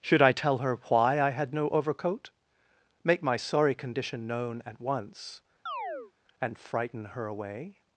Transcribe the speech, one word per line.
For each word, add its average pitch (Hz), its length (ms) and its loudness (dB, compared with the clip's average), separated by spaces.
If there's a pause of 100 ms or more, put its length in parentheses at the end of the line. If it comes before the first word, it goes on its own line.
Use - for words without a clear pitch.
Should 156 200 4
I 135 100 10
tell 139 280 2
her 127 300 -2
why 127 340 4
I 139 80 2
had 131 240 -4
no 151 160 0
overcoat; 151 600 -2 (720)
make 175 180 2
my 131 140 2
sorry 151 380 2
condition 120 520 -6
known 120 400 -4
at 110 140 -14
once, 120 640 -6 (1000)
and 117 160 -6
frighten 117 480 -6
her 113 200 -8
away? 107 520 -10 (200)